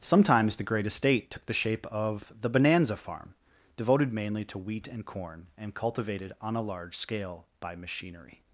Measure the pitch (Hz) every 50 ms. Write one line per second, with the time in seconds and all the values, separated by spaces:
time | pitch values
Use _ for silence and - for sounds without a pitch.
0 | - - 170 156 - - 131 113 110 110 - - 98 - 113 107 101 107 - -
1 | - 135 135 113 - _ - - _ - 113 - - 110 110 110 - - 110 107
2 | 107 110 110 104 - - - 113 110 120 117 131 139 147 165 175 160 113 104 -
3 | - - 85 78 - - - _ _ _ _ _ _ _ _ - 113 117 131 143
4 | 147 127 113 107 104 104 107 107 104 - - 98 95 104 110 110 - - 120 113
5 | 101 - - 101 90 82 80 82 87 90 _ - 107 104 98 - 110 117 117 -
6 | 110 104 101 95 95 95 - _ - 110 113 117 110 104 95 90 87 90 - -
7 | - - 113 104 98 92 87 85 87 _ _ _ - 87 87 87 87 87 - -
8 | 90 90 87 85 69 - - _ _ _